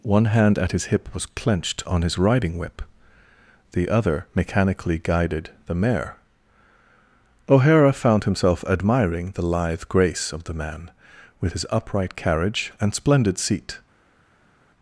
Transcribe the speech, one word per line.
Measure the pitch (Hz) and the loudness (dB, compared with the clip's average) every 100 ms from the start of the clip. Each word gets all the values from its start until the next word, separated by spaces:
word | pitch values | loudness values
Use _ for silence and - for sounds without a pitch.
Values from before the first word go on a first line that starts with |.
One | 113 104 | 2 2
hand | 113 113 104 101 | 4 4 4 4
at | 95 | 0
his | 92 | -2
hip | - 104 - | -2 -4 -4
was | 92 - | -10 -10
clenched | - 131 92 - - | -4 -2 -2 -4 -10
on | - 87 | -2 0
his | 85 87 | 0 0
riding | 95 127 85 85 | 2 2 -2 -6
whip, | 78 - - _ _ _ _ _ _ _ _ | -10 -10 -16 _ _ _ _ _ _ _ _
the | 90 87 | -4 0
other | 110 104 76 - | 0 0 -2 -2
mechanically | - 85 101 98 92 90 82 | -4 -2 0 0 -2 -4 -4
guided | - 85 85 82 80 _ - | 0 0 0 -4 -8 _ -8
the | |
mare. | 85 110 95 - - _ _ _ _ _ _ _ _ _ _ _ _ - | -2 0 -2 -6 -14 _ _ _ _ _ _ _ _ _ _ _ _ 4
O'Hara | 139 139 160 139 | 6 6 6 6
found | 135 123 107 | 4 2 2
himself | 104 95 92 85 - | 2 0 2 0 -2
admiring | 92 95 131 92 85 90 | 0 2 2 0 -2 -6
the | - | -4
lithe | 87 87 85 82 - | -2 -2 -2 -4 0
grace | 95 90 76 - | 2 2 0 -8
of | 80 | -10
the | 82 | -10
man, | 80 78 78 87 _ _ - - _ | -8 -8 -10 -16 _ _ -20 -20 _
with | 90 | -4
his | - - | -4 -4
upright | 113 - 101 92 | -4 -2 -4 -4
carriage | - 98 80 92 - - - | -4 -2 0 0 -4 -10 -4
and | 104 | -4
splendid | - - 143 104 90 | -2 2 4 2 -2
seat. | - 101 - - _ _ _ _ _ _ _ _ _ _ | -4 -4 -4 -18 _ _ _ _ _ _ _ _ _ _